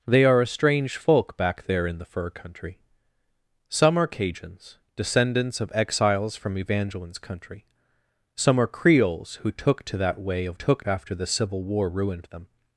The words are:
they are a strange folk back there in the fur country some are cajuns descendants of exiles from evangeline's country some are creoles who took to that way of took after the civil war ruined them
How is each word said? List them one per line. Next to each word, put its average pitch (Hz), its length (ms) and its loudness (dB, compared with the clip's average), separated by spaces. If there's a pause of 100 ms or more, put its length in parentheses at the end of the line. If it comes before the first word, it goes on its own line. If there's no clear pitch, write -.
they 131 180 6
are 127 160 6
a 120 60 0
strange 143 500 0
folk - 400 2
back 90 260 -2
there 90 220 0
in 85 140 -6
the 85 60 -12
fur 87 240 -6
country 90 520 -14 (880)
some 160 280 4
are 170 100 0
cajuns 90 680 -8 (180)
descendants 123 680 0
of 104 120 -4
exiles 107 600 0
from 98 220 -6
evangeline's 95 640 -4
country 98 460 -12 (680)
some 131 240 4
are 117 80 2
creoles 117 760 2
who 107 80 -2
took - 320 -2
to - 140 -8
that 95 220 0
way 92 260 -4
of 90 140 -8
took - 340 -2
after 95 280 -4
the 90 120 -6
civil 98 360 -4
war 101 260 -2
ruined 92 420 -4
them 87 180 -16 (280)